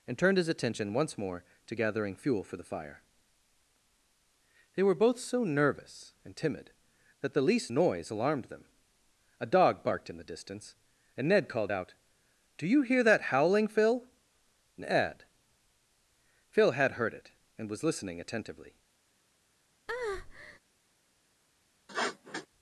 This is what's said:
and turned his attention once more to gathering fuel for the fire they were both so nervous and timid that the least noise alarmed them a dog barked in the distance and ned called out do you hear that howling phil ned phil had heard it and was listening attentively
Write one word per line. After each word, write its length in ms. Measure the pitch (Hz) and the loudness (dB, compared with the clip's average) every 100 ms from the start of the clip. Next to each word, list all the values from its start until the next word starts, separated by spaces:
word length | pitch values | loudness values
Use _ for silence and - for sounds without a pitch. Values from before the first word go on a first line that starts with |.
| - | -10
and 100 | 120 | 0
turned 200 | 185 190 | 2 2
his 100 | 160 | 0
attention 460 | 156 123 107 104 | -2 -4 -4 -2
once 240 | 113 160 - | -2 -2 -4
more 260 | 95 87 _ _ - | -6 -6 _ _ -12
to 80 | |
gathering 420 | 110 110 107 101 92 | -2 -2 -2 -4 -4
fuel 280 | 151 110 | -2 -2
for 140 | - 90 | -4 -14
the 60 | |
fire 400 | 82 92 76 71 _ _ _ _ _ _ _ _ _ _ _ _ _ _ _ _ _ - | -10 -10 -10 -16 _ _ _ _ _ _ _ _ _ _ _ _ _ _ _ _ _ 0
they 80 | |
were 120 | 196 165 | 2 4
both 240 | 226 247 | 2 2
so 240 | - 247 | -4 -2
nervous 720 | 214 143 143 - - - - _ | 0 4 2 0 -12 -20 -20 _
and 120 | - - | -20 -4
timid 360 | 160 87 67 _ _ _ _ _ | -4 -4 -12 _ _ _ _ _
that 120 | 139 | -2
the 80 | 151 | 0
least 300 | 135 240 - | 2 2 0
noise 420 | 123 175 90 80 | 2 2 0 -6
alarmed 340 | 107 131 147 | -2 -2 -2
them 200 | - 71 - _ _ _ _ _ _ _ | -6 -18 -20 _ _ _ _ _ _ _
a 80 | 117 | 2
dog 360 | 185 156 98 | 4 6 4
barked 260 | - 92 - | -2 -2 -6
in 80 | 85 | -14
the 60 | |
distance 520 | 80 82 - 101 - _ _ _ _ - | -12 -14 -10 -12 -14 _ _ _ _ -4
and 100 | 139 | 2
ned 220 | 202 135 | 2 2
called 240 | 113 101 | -4 -2
out 240 | 98 90 _ _ _ _ _ _ - | -4 -6 _ _ _ _ _ _ -8
do 100 | 160 | 2
you 140 | 285 | 2
hear 220 | 233 254 | 4 4
that 200 | 226 190 | 6 4
howling 440 | - 131 160 208 214 | 4 2 4 4 2
phil 400 | 220 220 247 - _ _ _ _ _ _ - | 2 2 2 -6 _ _ _ _ _ _ -14
ned 480 | - 165 90 - - _ _ _ _ _ _ _ _ _ _ _ _ | 0 0 0 -4 -20 _ _ _ _ _ _ _ _ _ _ _ _
phil 220 | - 202 | 4 4
had 220 | 127 135 | 4 0
heard 200 | 90 113 | 2 -4
it 180 | 73 - _ _ - | -4 -20 _ _ -12
and 120 | 107 | -8
was 140 | 104 | -4
listening 360 | 160 156 98 85 | -2 -2 -8 -10
attentively 580 | - 113 - 78 73 _ _ _ _ _ _ _ _ _ _ _ - 480 466 370 - - - - _ _ _ _ _ _ _ _ _ _ _ _ - - - - - - - _ | -8 -10 -10 -16 -20 _ _ _ _ _ _ _ _ _ _ _ -10 -6 -6 -6 -10 -18 -20 -20 _ _ _ _ _ _ _ _ _ _ _ _ -12 -4 -4 -6 -14 -16 -16 _